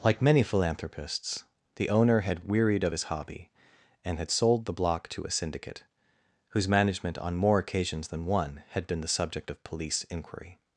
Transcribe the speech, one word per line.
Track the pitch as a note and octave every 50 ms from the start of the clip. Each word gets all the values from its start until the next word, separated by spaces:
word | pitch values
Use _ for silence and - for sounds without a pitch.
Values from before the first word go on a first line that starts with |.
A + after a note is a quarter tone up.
| -
Like | A2+ G#2+ -
many | B2 C#3+ D3+ C#3+
philanthropists, | A2 - - G2 F2+ E2 D#2+ - - - - - D2 - - - - - - - - _ _ _ _ _ _
the | - G#2+ -
owner | G2+ A2 A#2 A#2+ A#2 A2
had | F#2 F#2+ F2+ E2+ E2+
wearied | F#2 G#2 A2 A2+ A2 G#2 G2 F#2+
of | E2+
his | D#2+ E2 -
hobby | - D#2+ D#2 D2+ - - - F2 _ _ _ _ _ _ _ _ _ _ _ _
and | F2+ F2
had | D#2 E2 -
sold | - - A#2+ A2+ A#2+ A#2 A2+
the | -
block | F2 G2 F2+ E2+ E2+ E2 - -
to | - - -
a | -
syndicate, | - - F2 D#2+ - - - - - - _ _ _ _ _ _ _ _ _ _ _ _ _ _
whose | - A2 F#2 F#2
management | G2+ G2+ G2+ G2+ F#2 - - F2 -
on | - - F2 F2
more | F2 F#2+ G#2 G#2+ G2
occasions | F2+ - - F#2+ F2+ - - D#2+ D#2
than | - - E2 E2
one | F2 G2+ G2 D#2 C#2+ C#2+ D2+ - _
had | - F#2+ F2
been | - F2 E2
the | D#2 D#2
subject | - - F2 D#2+ - - - -
of | D2 _ _
police | - - D#2+ E2 D#2 - - -
inquiry. | _ F2+ E2 - - - - - F2 F#2 _ _ _ _